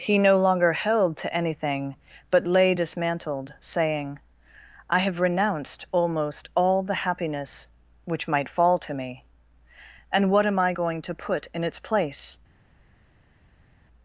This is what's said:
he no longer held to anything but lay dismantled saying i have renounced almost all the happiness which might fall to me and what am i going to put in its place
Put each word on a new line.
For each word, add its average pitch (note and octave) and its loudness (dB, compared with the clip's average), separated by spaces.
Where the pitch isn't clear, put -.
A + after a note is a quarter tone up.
he G#3 2
no G3 6
longer F#3 4
held G3+ 0
to - -8
anything C#3+ -4
but F#3 2
lay F#3 4
dismantled E3 -4
saying D3+ -2
i F3+ 2
have F#3 -2
renounced F3+ 0
almost D#3+ -2
all F#3 2
the F#3+ -4
happiness D#3 -2
which E3 -4
might D#3 0
fall F3 4
to D#3 -8
me B2+ -10
and G3 2
what G#3 4
am G3+ 0
i F#3 2
going E3 -4
to F3 -8
put - -4
in E3+ -4
its E3 -4
place - 0